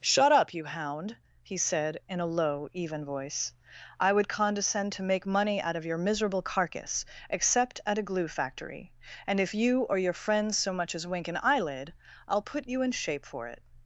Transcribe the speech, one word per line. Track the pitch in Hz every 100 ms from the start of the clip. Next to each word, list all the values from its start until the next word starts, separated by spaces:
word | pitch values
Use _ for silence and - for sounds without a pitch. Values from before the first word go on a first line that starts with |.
"Shut | - 262 277
up, | 285 160
you | 170
hound!" | 151 156 151 151 196 233 _ -
he | - 185
said | - 165 156 156 -
in | 180
a |
low, | 170 170 151 143 147
even | 180 165 151
voice. | 143 139 139 - - - - - - -
"I | 185
would | 202 202
condescend | - 208 202 196 208 202
to | 196
make | 190 190 190
money | 196 208 202
out | 170 165
of |
your | 165 165
miserable | 185 214 214 190
carcass, | - - 175 - - - - - -
except | 185 - 247 247 - -
at | 208
a |
glue | 196 185 165
factory. | - 135 - 156 147 - - - - -
And | 196
if | 185
you | 208 240 254
or | 240 196
your | 180
friends | 175 - 214 214 208
so | 196
much | 185 170 170
as | 175
wink | 180 170
an | 165
eyelid, | 247 277 160 131 139 - - - -
I'll | 208
put | 208 285 -
you | 254
in | 254
shape | 240 - 143
for | - 131 117
it." | - - -